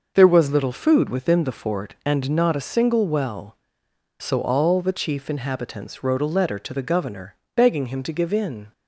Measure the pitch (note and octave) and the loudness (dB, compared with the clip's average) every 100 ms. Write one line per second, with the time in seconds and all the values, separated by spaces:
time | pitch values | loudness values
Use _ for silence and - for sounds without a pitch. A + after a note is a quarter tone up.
0 | _ - F#3 E3+ C#3+ C#3+ C3 - D4+ D4+ | _ 6 8 8 4 0 -2 -2 2 2
1 | A2+ B2+ - F3 C3+ - A2 G2+ G#2+ - | 2 -2 2 2 0 -4 -4 -4 -6 -6
2 | D3 D3 C3 D#3 E3+ C#3+ - - A#3+ A#3 | -2 0 0 0 0 0 -2 0 2 2
3 | G3 D3+ C3 G#2 G2+ _ _ _ _ _ | 0 -2 -2 -6 -12 _ _ _ _ _
4 | _ _ - B2+ - C3 D#3+ F#3 F3+ F#3+ | _ _ -4 -2 0 2 2 2 0 -4
5 | - C#3+ - C#3+ B2+ C3 A#2+ G#2+ - - | -4 -4 -4 -4 -4 -6 -6 -10 -12 -6
6 | C3 C3 D3+ F3 F#3 G2+ - C3+ B2 F3 | -2 0 0 0 -2 -4 -6 -8 -2 -2
7 | C#3+ G2 F#2 _ _ - B3 D#3+ B2 C3+ | -2 -10 -14 _ _ 2 2 2 -4 -6
8 | C3 D#3 E3+ G#3 G3+ A2 G#2 _ | -6 -4 -2 -2 -4 -8 -14 _